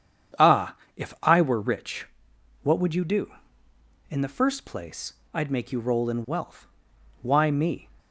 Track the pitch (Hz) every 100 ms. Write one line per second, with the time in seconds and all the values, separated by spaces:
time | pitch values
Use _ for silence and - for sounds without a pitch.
0 | _ _ _ - 160 123 90 - _ -
1 | - - - 170 143 117 110 110 - -
2 | - _ _ _ _ _ 139 180 180 165
3 | 170 208 - - _ _ _ _ _ _
4 | _ 143 139 - 269 262 - 101 85 -
5 | - - _ - 147 131 113 123 117 120
6 | 120 117 113 170 - - - _ _ _
7 | - _ 120 143 156 143 165 135 - -
8 | _